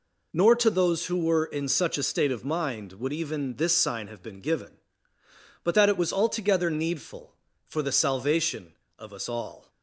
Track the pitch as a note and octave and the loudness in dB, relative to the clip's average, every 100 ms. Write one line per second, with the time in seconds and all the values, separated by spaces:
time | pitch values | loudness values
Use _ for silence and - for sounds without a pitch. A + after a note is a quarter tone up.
0 | _ _ _ D#3+ G#3 A#3 A#3 F3+ F3+ E3 | _ _ _ 4 6 6 4 4 2 2
1 | - F3+ E3 D#3+ D#3 D3 C#3 - E3+ - | 0 0 2 2 2 -2 -2 0 0 0
2 | C3 - C#3+ A#2 B2 E3+ D3+ A2+ G2 F#2+ | -2 0 0 0 -2 -2 -2 -4 -10 -6
3 | C3 D#3 D3+ D3+ C3+ A2 E3 - D3+ A#2 | -6 -4 -4 -4 -4 -2 0 2 0 -2
4 | G#2 G#2 A2+ G2 B2 D#3 G2+ _ _ _ | -8 -10 -12 -8 -2 -2 -4 _ _ _
5 | _ _ _ - - _ F3 F#3 G3+ F#3 | _ _ _ -20 -20 _ 0 4 4 4
6 | E3 F#3+ A3 A3 G3 F#3 F3 D#3 E3 E3 | 0 2 0 0 0 2 2 0 -2 -4
7 | - F#2 D2 _ _ _ _ D#3 C3+ - | -8 -14 -14 _ _ _ _ -4 0 0
8 | D3 C3 C3 D#3+ - A2+ E2+ _ _ _ | 0 0 0 0 0 -6 -14 _ _ _
9 | G#2+ G2 - A#2+ G#2 - _ _ | -14 -10 -4 -4 -6 -12 _ _